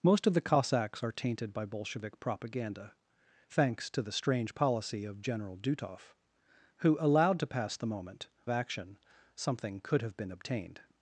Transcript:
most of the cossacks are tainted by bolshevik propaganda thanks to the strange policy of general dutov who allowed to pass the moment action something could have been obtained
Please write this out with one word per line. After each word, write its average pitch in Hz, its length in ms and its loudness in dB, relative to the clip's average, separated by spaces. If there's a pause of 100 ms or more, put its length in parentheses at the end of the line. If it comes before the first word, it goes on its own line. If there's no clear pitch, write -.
most 196 220 6
of 202 80 6
the 165 80 4
cossacks 123 640 2
are 117 80 -2
tainted 113 420 -2
by 107 120 -4
bolshevik 104 540 -8
propaganda 107 760 -6 (560)
thanks 131 400 2
to - 120 -2
the 104 120 -6
strange 123 420 0
policy 113 480 0
of 104 180 -8
general 104 360 -4
dutov 101 560 -6 (640)
who 156 240 4
allowed 160 400 6
to 143 60 0
pass 113 280 -4
the - 100 -6
moment 101 420 -6 (220)
action 110 480 -4 (380)
something 104 460 -4
could 143 200 0
have 113 160 -6
been 95 140 -6
obtained 92 500 -6 (200)